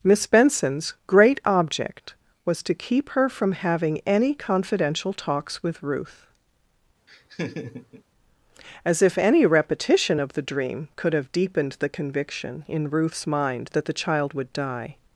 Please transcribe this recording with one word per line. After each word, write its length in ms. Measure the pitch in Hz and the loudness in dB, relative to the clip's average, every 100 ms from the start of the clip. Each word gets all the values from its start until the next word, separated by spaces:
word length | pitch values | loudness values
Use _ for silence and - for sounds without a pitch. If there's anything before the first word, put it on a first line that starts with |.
Miss 220 | 185 208 | 4 4
Benson's 680 | - 220 277 - 135 139 - - | 6 6 6 4 -2 -2 -8 -12
great 340 | - 190 220 277 | 2 6 8 6
object 680 | 196 190 160 - 117 - - - _ _ | 2 2 2 -4 -6 -10 -20 -20 _ _
was 200 | - 170 | -4 -4
to 100 | - | -4
keep 360 | 170 - 247 - | -6 0 -2 0
her 200 | 269 262 | 0 0
from 220 | - 196 | 0 -2
having 500 | 185 180 165 160 156 - | -2 -2 0 0 -2 0
any 260 | 202 262 | 2 2
confidential 800 | 285 - 185 190 196 151 156 190 | -2 -2 -2 0 -2 0 -2 -6
talks 480 | 196 - 143 - - | -6 -4 -4 -6 -8
with 220 | 170 160 | -8 -6
Ruth; 420 | 143 135 - - _ _ _ _ _ _ _ _ _ - _ - 175 165 117 120 - - _ _ _ _ _ - - - | -6 -6 -8 -16 _ _ _ _ _ _ _ _ _ -20 _ -10 -8 -8 -12 -16 -20 -20 _ _ _ _ _ -20 -20 -6
as 180 | - 165 | -2 2
if 160 | 190 180 | 2 4
any 260 | 202 330 | 4 6
repetition 760 | 202 156 - 143 - 381 - 156 | 6 4 2 -4 2 2 2 -2
of 140 | 139 | -2
the 100 | - | -6
dream 460 | 135 139 131 127 156 | -6 -4 -4 -6 -10
could 180 | - 175 | -4 -2
have 200 | 151 131 | -2 -2
deepened 440 | 175 190 180 139 - | -2 0 0 -4 -4
the 100 | 143 | -6
conviction 760 | - 143 139 143 - 131 139 147 | -4 -4 -4 -6 -8 -10 -12 -6
in 240 | 160 151 | -4 -2
Ruth's 340 | 156 160 - | 0 0 -2
mind 460 | - 147 139 120 120 | -4 -2 -2 -4 -4
that 120 | 151 | -4
the 120 | - 151 | -4 -6
child 380 | - 156 143 | -2 -2 -2
would 180 | 139 131 | -4 -8
die. 440 | - 139 123 117 - _ | -6 -6 -8 -10 -16 _